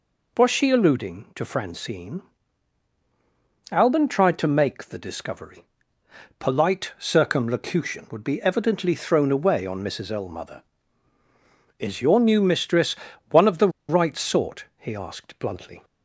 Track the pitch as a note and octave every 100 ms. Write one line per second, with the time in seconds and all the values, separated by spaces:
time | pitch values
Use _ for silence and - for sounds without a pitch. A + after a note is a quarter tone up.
0 | _ _ _ - B3 - C4+ B3+ F#3 C3
1 | G2+ F2 - - A2+ C3+ G2 E2+ - F#2+
2 | F2+ F3 _ _ _ _ _ _ _ _
3 | _ _ _ _ _ _ - F3 A#3+ D#4+
4 | D4 - F#3 E3 D#3 C#3+ C#3 - - -
5 | F#2+ - - F#2+ - - _ _ _ _
6 | _ - - _ - C3 E3 F#3+ - -
7 | - E3 D3 C#3+ A#2 A#2+ - F3 - -
8 | - A2 A2+ D#3+ F#3 F3+ A3 G3+ F3+ D#3+
9 | - D#3+ C#3+ C#3 F3+ C#3 F#2 F#2+ G2+ -
10 | F#2 G#2+ F#2 E2 D2+ C2+ _ _ _ _
11 | _ _ _ _ _ _ _ _ G#2 F#2+
12 | B2+ A3 A3+ G#3+ F#3+ E3 - E3+ D#3 -
13 | - - _ D#3 G#3 D#3+ G3+ - - F3
14 | E3 - - E3+ G2 - - _ - G#2
15 | F2 - - - G#2 F2+ - F2 _ _